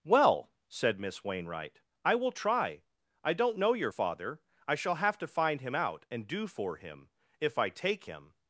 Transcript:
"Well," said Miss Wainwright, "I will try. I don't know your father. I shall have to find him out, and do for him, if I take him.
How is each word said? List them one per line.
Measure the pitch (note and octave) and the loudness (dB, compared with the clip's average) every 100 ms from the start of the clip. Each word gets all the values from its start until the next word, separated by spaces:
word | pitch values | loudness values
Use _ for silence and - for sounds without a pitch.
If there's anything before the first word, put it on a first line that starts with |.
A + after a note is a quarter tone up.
"Well," | D3+ B3 C4+ D#2 - _ _ | 6 8 8 4 -4 _ _
said | - A#2+ F#2+ | 0 0 2
Miss | G2 - | -6 -6
Wainwright, | G2+ F#2+ E2+ D#2+ D2+ _ _ _ | -4 -4 -4 -6 -8 _ _ _
"I | D#3+ | 0
will | A#3 B3+ | 2 0
try. | - G3+ A#3+ G#2+ D2 _ _ _ _ | -2 -2 0 -2 -6 _ _ _ _
I | D3+ | -4
don't | F3 A#3+ G#3+ | 0 0 2
know | G3+ | 2
your | A#3+ B2+ | 2 -2
father. | - F#2 E2 F#2+ D3+ _ _ - | 0 -2 -2 -6 -8 _ _ -4
I | |
shall | D3 F#3 | -2 0
have | D#3+ G3+ - | 2 0 0
to | E3 | -4
find | - D#3+ D3 | 0 0 0
him | C3 | -2
out, | C#3+ C#3 D#2+ _ | -2 -2 -4 _
and | A#2+ G#2 | -10 -6
do | F#3+ A3 | -8 -6
for | - F#2+ D#2+ | -4 -4 -4
him, | F2 D2 C2+ _ _ _ | -12 -16 -20 _ _ _
if | D3+ C3+ | -2 0
I | G2+ | -2
take | - F#3 G3+ | 0 -4 -4
him. | - D#2 C#2+ _ | -8 -14 -16 _